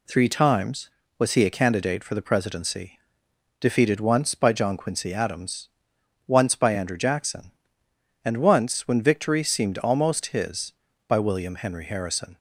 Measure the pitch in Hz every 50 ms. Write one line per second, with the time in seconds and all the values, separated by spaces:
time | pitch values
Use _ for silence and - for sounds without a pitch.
0 | _ - - 131 123 113 - - 151 147 127 98 98 110 135 - - _ _ _
1 | _ _ _ _ 120 101 - 131 107 92 - - 135 120 113 101 90 92 90 90
2 | - - 107 104 - - 120 101 92 107 - 85 85 - - 95 90 98 _ _
3 | _ _ _ _ _ _ _ _ _ _ _ _ - 123 - - 120 107 101 101
4 | 107 110 117 123 147 - - _ - 120 110 - 110 101 98 - - - 92 -
5 | - 92 90 104 117 107 85 82 92 98 - - - _ _ _ _ _ _ _
6 | _ _ _ _ _ - 127 127 131 127 - _ 123 117 104 101 92 90 92 87
7 | - 127 143 147 - - - - - 92 _ _ _ _ _ _ _ _ _ _
8 | _ _ _ _ _ - 117 117 147 196 196 131 113 123 - - - - 120 117
9 | 110 143 156 - - - 151 156 151 - - - 113 101 92 - - 117 127 143
10 | 151 160 156 - - - - 117 85 82 85 - - - _ _ _ _ _ _
11 | _ _ - 110 107 107 95 92 90 90 87 - - 104 87 85 82 - 107 95
12 | 90 85 - - - - 95 _